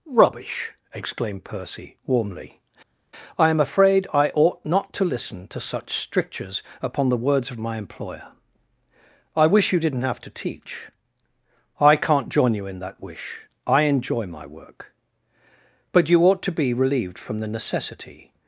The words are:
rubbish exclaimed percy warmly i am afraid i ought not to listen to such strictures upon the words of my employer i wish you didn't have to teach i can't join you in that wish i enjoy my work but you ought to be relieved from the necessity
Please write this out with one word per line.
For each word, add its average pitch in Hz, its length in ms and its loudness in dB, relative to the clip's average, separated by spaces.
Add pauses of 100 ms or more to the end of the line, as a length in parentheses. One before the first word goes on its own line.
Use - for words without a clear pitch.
rubbish - 640 2 (220)
exclaimed 101 480 -6
percy 90 640 -10
warmly 101 520 -2 (800)
i 160 120 6
am 160 100 2
afraid 190 540 4
i 147 160 4
ought - 340 2
not 175 300 -2
to 196 120 0
listen 110 440 -6
to - 100 -10
such - 320 -8
strictures - 720 -4 (180)
upon 135 280 0
the 120 100 2
words 131 320 0
of 120 80 -10
my 113 180 -4
employer 92 540 -10 (1040)
i 160 120 6
wish 190 260 4
you 180 60 2
didn't 139 240 -2
have 127 180 -2
to - 80 -16
teach - 600 -10 (920)
i 147 160 8
can't 143 320 0
join 127 240 4
you 101 140 -4
in 95 120 -10
that 92 220 -12
wish - 460 -14 (180)
i 139 180 4
enjoy 131 440 0
my 78 180 -12
work - 500 -18 (1000)
but 160 180 4
you 170 120 6
ought 185 200 4
to - 80 -2
be 139 240 -2
relieved 127 420 0
from 110 220 -8
the 110 80 -4
necessity - 880 -8 (140)